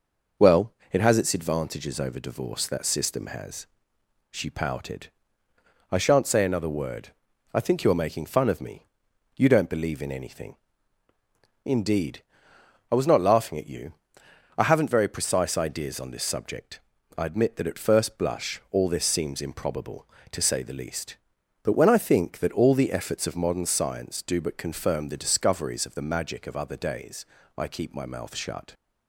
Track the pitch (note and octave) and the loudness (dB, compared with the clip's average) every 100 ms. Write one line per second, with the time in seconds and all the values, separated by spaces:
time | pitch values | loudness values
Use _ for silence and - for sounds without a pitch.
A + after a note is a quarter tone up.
0 | _ _ _ _ G2+ F2 A2 _ _ F#2 | _ _ _ _ 8 8 2 _ _ 2
1 | A2 A2+ - F2 E2 E2 D#2+ D2 D2 C2 | 4 4 2 -2 -2 -2 -4 -6 -8 -6
2 | C2 B1+ B1+ B1+ B1 A1 - B1+ - - | -6 -6 -10 -8 -8 -6 -6 -4 -2 -2
3 | - A#1+ G#1 G#1+ G1+ - - _ _ _ | -2 -6 -10 -10 -12 -14 -18 _ _ _
4 | _ _ _ - D2+ - D2+ B1 - G#1 | _ _ _ -10 -10 -4 -4 -4 -8 -12
5 | - _ _ _ _ _ _ _ _ F#2 | -12 _ _ _ _ _ _ _ _ 0
6 | - C#3 - A2+ F#2+ F#2 D#2+ D2 C2 A#1 | 6 4 6 2 4 0 -2 -4 -4 -8
7 | - _ _ _ _ G#2+ - F3+ A2 E2+ | -12 _ _ _ _ -2 0 2 4 2
8 | D#2 - D#2 C3 B2+ E2+ A#1 - _ _ | 0 -6 0 2 2 0 -6 -14 _ _
9 | _ _ _ - C3 A#2 F2 D#2+ E2 C#2+ | _ _ _ 2 6 6 4 -2 -4 -4
10 | C#2 C2+ B1 - G#1 - _ _ _ _ | -6 -8 -10 -14 -16 -16 _ _ _ _
11 | _ _ _ _ _ _ - B2+ G2+ G#2 | _ _ _ _ _ _ 0 0 2 0
12 | D2 - _ _ _ - _ _ _ B2 | 0 -8 _ _ _ -20 _ _ _ 0
13 | C#3 C#3 F2+ A2+ - D2+ - B1 C#2 - | 4 4 6 4 2 -8 -8 -12 -12 -16
14 | _ - - - _ - A2+ D#3 C3+ A#2 | _ -20 -20 -20 _ -2 4 4 4 2
15 | G2+ - - F#2 F2 - D#2+ D2 C#2+ B1+ | 2 -2 0 0 0 0 -2 -4 -6 -8
16 | B1+ A#1+ - C#2 - A#1+ _ - _ _ | -10 -8 -6 -6 -8 -14 _ -20 _ _
17 | _ - E2 F#2 A2+ - E2 - - A2 | _ -6 -4 0 0 0 -6 -2 4 4
18 | A2 - D#2+ A1+ - - _ F#2+ F#2 E2+ | 4 -2 -4 -2 -8 -10 _ 0 2 0
19 | - - D2+ C2+ C#2 - C#2+ - - - | 0 -2 -4 -6 -10 -6 -6 -6 -10 -14
20 | - - - - - C2+ B1 C2+ B1+ - | -16 -20 -14 -4 -2 -2 -6 -10 -10 -10
21 | - - _ _ _ _ - G#2 F3 A#3+ | -12 -18 _ _ _ _ 0 6 6 6
22 | - A#2+ E2+ - F2 - B2 C3+ C3+ F2+ | 4 2 2 -2 -2 4 4 6 2 0
23 | - - - F2 F2 F2 E2+ - C#2+ B1 | -4 -4 -4 -2 -2 0 -2 -2 -2 -4
24 | A#1+ - - F2 D2+ - E2+ - F#2+ D#2 | -10 -12 -4 -2 -2 -6 -8 -2 -2 0
25 | D2 D2 - - G#2 F#2 C2+ A#1+ - - | -4 -6 -2 2 2 0 -4 -6 -6 -6
26 | D2 E2 D#2 A#1 - C#2 C#2+ C2+ D#2+ B1 | -4 -4 -4 -10 -8 -8 -8 -6 -6 -6
27 | - - - _ _ - D2+ - D#2+ C#2+ | -10 -16 -18 _ _ -8 -8 -6 -8 -8
28 | C2 B1 A1+ - - G1+ - - _ _ | -10 -10 -10 -10 -8 -10 -14 -20 _ _